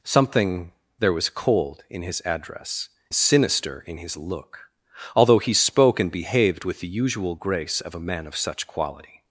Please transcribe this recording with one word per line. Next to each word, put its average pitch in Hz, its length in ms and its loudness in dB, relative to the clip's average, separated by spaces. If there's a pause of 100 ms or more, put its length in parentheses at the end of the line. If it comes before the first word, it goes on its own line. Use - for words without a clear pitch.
Something 98 680 2 (280)
there 98 140 2
was 82 160 -2
cold 80 600 0
in 92 120 -8
his 90 240 -8
address, - 640 -8 (240)
sinister 90 720 2
in 82 120 -10
his 82 200 -10
look, 80 520 -10 (460)
although 117 220 8
he 107 160 0
spoke - 460 4
and 92 100 0
behaved 92 540 0
with 90 160 -4
the 90 80 -8
usual 101 480 -4
grace 85 460 -4
of 87 140 -12
a 85 60 -10
man 85 260 -6
of 73 100 -14
such - 300 -6
quality. 71 540 -8 (120)